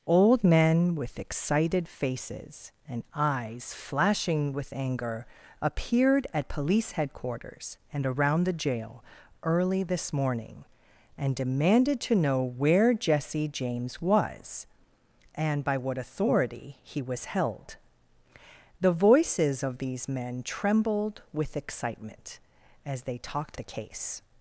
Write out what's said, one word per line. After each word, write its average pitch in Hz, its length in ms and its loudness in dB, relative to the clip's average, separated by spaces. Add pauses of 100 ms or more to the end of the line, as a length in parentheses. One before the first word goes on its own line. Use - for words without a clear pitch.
Old 202 360 6
men 165 520 6
with 135 240 -6
excited 165 680 0
faces - 840 -6 (180)
and 117 140 -6 (120)
eyes 127 600 -2
flashing 151 800 0
with 139 180 -6
anger 123 540 -4 (360)
appeared 254 720 2
at 147 140 -2
police 180 440 0
headquarters - 840 -6 (160)
and 143 140 -2
around 147 400 2
the 180 80 0
jail 120 500 -4 (400)
early 185 400 0
this 175 300 -4
morning 123 500 -2 (540)
and 139 180 0
demanded 185 640 2
to - 160 0
know 139 260 2
where 151 520 4
Jesse 151 560 0
James 123 500 -4
was 170 680 -2 (680)
and 151 320 0
by 139 100 2
what 127 220 -2
authority 135 840 -2
he - 200 -6
was 123 240 -6
held. - 500 -2 (1040)
The 185 120 4
voices 175 680 4
of 127 180 -6
these 127 280 -6
men 127 360 -4
trembled 214 760 0 (120)
with 151 240 -2
excitement - 800 -10 (460)
as 135 160 -6
they 123 160 -6
talked - 400 -8
the 120 80 -10
case. - 560 -10 (200)